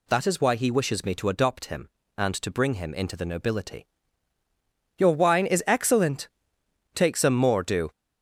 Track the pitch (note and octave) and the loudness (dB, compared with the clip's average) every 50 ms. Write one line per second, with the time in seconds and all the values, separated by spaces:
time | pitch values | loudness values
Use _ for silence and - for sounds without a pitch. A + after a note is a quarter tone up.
0 | _ _ A#2+ B2 - G3+ F3 - C#3+ B2+ A#2+ A2+ C3 B2 A#2 C#3 C3 - A2+ F#2+ | _ _ -2 0 0 -2 -2 0 0 0 0 0 0 0 0 0 0 0 -4 -4
1 | - G2+ F#2 - - G2 F#2 - C3 B2+ - - - - D#2+ C#2 B1 - _ _ | -2 -6 -6 -2 -2 -2 0 2 0 0 0 -6 -12 -10 -10 -12 -12 -16 _ _
2 | _ _ _ - G2+ G2 F#2 - - G2+ F2+ A#2+ C3 C#3 B2+ F#2 F2 D#2+ C#2 F#2 | _ _ _ -4 -4 -2 -2 -4 -8 -6 -2 0 0 0 -2 -4 -6 -8 -4 -4
3 | F#2+ F#2 - F2+ F2+ F2 E2+ E2+ - A#2 A2+ G#2 - - - A#1+ - _ _ _ | -4 -6 -4 -6 -6 -6 -6 -4 -4 -2 -4 -4 -6 -8 -16 -18 -20 _ _ _
4 | _ _ _ _ _ _ _ _ _ _ _ _ _ _ _ _ _ _ _ _ | _ _ _ _ _ _ _ _ _ _ _ _ _ _ _ _ _ _ _ _
5 | F#3+ F3+ D#3 D3 F3 E3+ E3+ F3+ F#3+ - F#3 E3+ - - A3 B3+ - - C4 A3+ | 4 4 4 4 4 4 4 2 2 0 0 0 2 0 0 0 2 2 4 4
6 | F#3 D3+ C#3 - - _ _ _ _ _ _ _ _ _ _ _ _ _ _ - | 4 2 0 -4 -10 _ _ _ _ _ _ _ _ _ _ _ _ _ _ 0
7 | F3+ E3 - - - C#3+ B2+ B2 C3 B2+ A2+ F#2+ F2+ - G#2 F2 E2 D#2 _ _ | 0 0 2 2 2 2 4 4 4 4 2 2 0 0 -2 -2 -2 -4 _ _
8 | _ _ _ _ | _ _ _ _